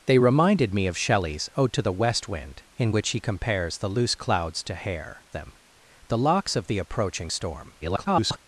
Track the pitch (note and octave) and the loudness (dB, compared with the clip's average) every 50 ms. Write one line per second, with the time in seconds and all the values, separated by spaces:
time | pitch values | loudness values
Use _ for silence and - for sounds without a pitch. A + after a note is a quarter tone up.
0 | _ - C3+ B2+ B2 B2 B2+ D3+ E3 F#3+ G#3 F3 C3 G2+ F#2+ G#2 F#2+ F#2 E2+ - | _ 6 6 8 8 8 6 6 6 6 6 4 2 2 2 0 0 0 0 -2
1 | - - A2+ - F2 D#2+ D2+ D2 - - _ - C3+ B2 - - A2+ G#2+ F#2 F#2 | 0 2 2 2 2 -2 -4 -6 -8 -6 _ 0 0 2 2 0 0 0 0 2
2 | A#2 A#2 A2+ - - - G2+ D2+ C2+ C#2 C2 - - _ _ - B2 A2 G#2 G#2+ | 0 0 0 -2 -4 -4 -8 -8 -8 -12 -16 -18 -20 _ _ -2 0 2 2 0
3 | G2+ - - A2+ - - G2+ F2 - A#2+ G#2+ F#2+ F2 E2 - - - G2 G2 A#2+ | 0 0 -4 -4 -4 -4 -4 -4 -2 -2 -2 -2 -2 -4 -4 -6 -6 -4 0 0
4 | A#2+ A#2 - - - - G#2+ F2+ E2+ D#2+ D2+ - - - G2+ F2 - G#2+ F2+ D#2 | 0 0 -2 -4 -2 0 0 0 0 -4 -6 -8 -8 -8 -10 -8 -6 -6 -6 -6
5 | - - - - - _ - D#2 - - - _ _ _ _ _ _ _ - - | -8 -12 -16 -18 -20 _ -12 -12 -12 -12 -20 _ _ _ _ _ _ _ -20 -20
6 | - - A#2+ A#2 C3 D3 E3+ G3 - - - A#2 G2+ - A2 G2 E2+ _ - - | -6 -4 0 2 2 2 2 2 0 -2 -4 -4 -2 -2 -4 -4 -2 _ -2 -2
7 | G#2+ F#2 - - F2+ G2 - - - F2 D2 - - - - - D2+ E2 F#2+ - | -2 -2 -2 -6 -6 -6 -6 -4 -4 -6 -6 -8 -14 -18 -16 -10 -6 -4 -4 -2
8 | - G3 F#3+ D3 A2 - - - _ | 0 2 2 2 2 2 -2 -4 _